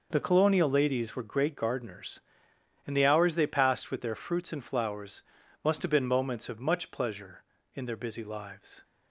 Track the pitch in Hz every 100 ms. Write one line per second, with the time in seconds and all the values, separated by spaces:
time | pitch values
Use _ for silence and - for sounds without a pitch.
0 | _ 156 - 180 202 190 151 139 147 127
1 | 113 - 110 139 147 139 113 127 117 87
2 | - - _ _ _ _ _ _ - 139
3 | 139 156 175 160 139 - 131 123 - 127
4 | 117 110 - 175 - 151 - 127 113 104
5 | 101 - _ _ _ _ 151 156 160 147
6 | 127 127 135 120 - 110 135 175 - -
7 | 123 101 95 - _ _ _ - 123 110
8 | 117 113 104 107 101 101 - - _ _
9 | _